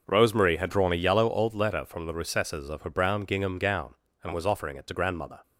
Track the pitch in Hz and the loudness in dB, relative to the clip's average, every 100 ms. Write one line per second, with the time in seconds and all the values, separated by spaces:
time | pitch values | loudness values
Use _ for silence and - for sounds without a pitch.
0 | - 98 117 110 92 80 90 98 92 87 | 2 4 4 6 4 4 0 2 2 2
1 | 90 104 113 - 110 104 107 82 65 87 | 4 4 2 0 -2 0 -2 -2 -6 -8
2 | 82 80 82 110 95 80 71 76 82 85 | -6 -6 -4 -4 -4 -6 -8 -10 -6 0
3 | 92 104 98 95 98 92 98 95 64 - | 0 0 -2 -2 -2 -2 -2 -2 -6 -16
4 | _ _ 92 85 90 101 78 69 - 87 | _ _ -6 -2 0 -2 -4 -10 -10 -2
5 | 90 85 69 - _ | -2 -2 -8 -14 _